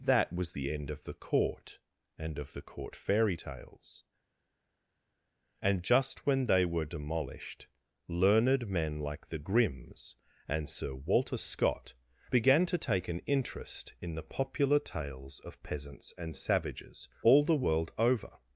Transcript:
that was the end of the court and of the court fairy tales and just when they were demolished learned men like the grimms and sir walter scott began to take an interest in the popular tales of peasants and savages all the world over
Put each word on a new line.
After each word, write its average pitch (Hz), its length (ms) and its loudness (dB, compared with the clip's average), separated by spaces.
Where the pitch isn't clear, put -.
that 123 300 2
was 87 200 -2
the 69 200 -2
end 76 160 -4
of 73 140 -6
the 73 100 -6
court - 640 -2
and 80 220 -4
of 73 140 -8
the - 80 -8
court - 340 -10
fairy 104 420 2
tales - 680 -12
and 98 220 2
just - 420 2
when 135 220 2
they 92 180 4
were 82 200 0
demolished 76 840 -6
learned 110 600 4
men 78 320 0
like 73 280 -4
the 78 100 -4
grimms 87 760 -2
and 76 200 -2
sir 67 280 -4
walter 101 420 0
scott - 560 -2
began 131 340 6
to 170 120 -2
take 98 300 0
an 82 200 -2
interest - 720 -2
in 85 140 -4
the 80 80 -4
popular - 560 0
tales 69 600 -6
of - 200 -12
peasants 71 560 -6
and 82 180 -4
savages - 720 -2
all 139 200 8
the 156 120 2
world 82 420 2
over 120 420 0